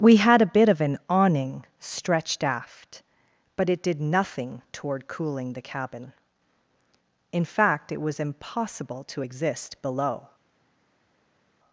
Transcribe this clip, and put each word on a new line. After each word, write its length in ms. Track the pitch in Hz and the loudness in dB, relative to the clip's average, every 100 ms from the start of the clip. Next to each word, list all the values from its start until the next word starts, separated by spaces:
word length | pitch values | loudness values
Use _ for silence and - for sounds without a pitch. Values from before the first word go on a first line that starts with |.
We 140 | 214 | 10
had 260 | 220 214 240 | 8 8 6
a 60 | 208 | 6
bit 200 | 208 220 | 6 4
of 140 | 156 | 4
an 160 | 147 139 - | 2 -2 0
awning 560 | 185 190 151 131 139 - _ | 2 4 2 -2 -10 -16 _
stretched 680 | - - - 165 - - | -14 -10 -2 -2 -2 -4
aft, 600 | 143 120 - - _ - _ _ _ _ _ | -2 -4 -8 -20 _ -20 _ _ _ _ _
but 140 | - 180 | -4 -2
it 140 | 175 | 0
did 180 | 180 151 | -2 -2
nothing 640 | 151 180 196 - 123 131 _ | 0 0 0 -6 -10 -12 _
toward 340 | - 147 135 - | -12 -6 -8 -8
cooling 460 | - 160 139 127 | -6 -4 -4 -8
the 80 | 127 | -10
cabin. 520 | - 139 127 120 131 _ _ _ _ _ _ _ _ _ _ _ _ | -10 -10 -8 -10 -16 _ _ _ _ _ _ _ _ _ _ _ _
In 140 | 175 | -4
fact 460 | 165 - 208 151 - | -4 0 2 0 -4
it 100 | 151 | -6
was 180 | 151 147 | -4 -4
impossible 840 | 147 143 - 240 220 - 131 127 139 | -6 -8 -10 -8 -8 -8 -12 -12 -10
to 120 | - | -8
exist 600 | 131 127 156 123 - - | -8 -4 -4 -4 -12 -10
below. 480 | 139 127 143 117 - _ _ _ _ _ _ _ _ _ _ _ _ _ _ | -6 -2 -4 -4 -12 _ _ _ _ _ _ _ _ _ _ _ _ _ _